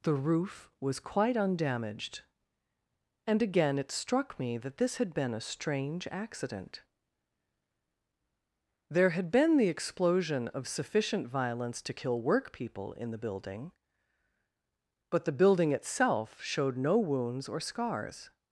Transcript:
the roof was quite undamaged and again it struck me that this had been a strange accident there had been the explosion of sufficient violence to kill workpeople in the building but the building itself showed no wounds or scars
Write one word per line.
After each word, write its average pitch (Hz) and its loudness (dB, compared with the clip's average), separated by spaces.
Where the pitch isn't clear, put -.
the 160 2
roof 160 0
was 135 -2
quite 233 0
undamaged 139 -2
and 214 2
again 170 4
it 139 -4
struck - -2
me 120 -2
that 131 -8
this 247 0
had 196 -2
been 127 0
a 110 -4
strange 147 -4
accident - -8
there 180 6
had 170 -2
been 302 6
the 220 6
explosion 165 0
of 131 -6
sufficient 208 -2
violence 120 -2
to - -8
kill 120 -2
workpeople 131 -2
in 117 -8
the 113 -8
building 104 -8
but - 0
the 160 0
building 170 6
itself 131 0
showed 135 0
no 151 2
wounds 135 0
or 135 -4
scars - -6